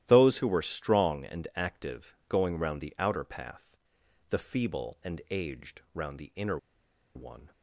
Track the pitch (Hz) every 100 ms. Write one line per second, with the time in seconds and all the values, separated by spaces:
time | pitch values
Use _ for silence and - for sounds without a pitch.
0 | - 123 131 - 120 90 - - - 104
1 | 87 73 67 85 80 - 90 _ 71 58
2 | - _ _ 98 92 82 80 73 76 -
3 | 95 90 69 - 62 - - _ _ _
4 | _ _ _ - - 127 117 76 58 -
5 | 92 85 - 98 82 67 - - _ 80
6 | 76 71 76 - 104 76 _ _ _ _
7 | _ - 62 - - _